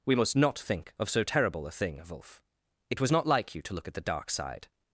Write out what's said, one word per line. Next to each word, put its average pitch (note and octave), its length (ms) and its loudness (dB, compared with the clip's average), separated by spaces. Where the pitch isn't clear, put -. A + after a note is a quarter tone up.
"We C3+ 100 4
must A#2 200 2
not C#3 220 4
think - 400 -4
of - 120 -2
so A2+ 140 2
terrible D#2+ 440 0
a D#2 40 -8
thing, D#2+ 360 -4
Wulf. - 340 -14
It A#2 100 -2
was C3 120 4
not D#3+ 160 4
like C3+ 260 2
you D#2 80 -8
to - 120 -8
look E2 140 -6
at D#2+ 60 -10
the D#2+ 80 -6
dark D#2 280 -4
side. C2+ 380 -6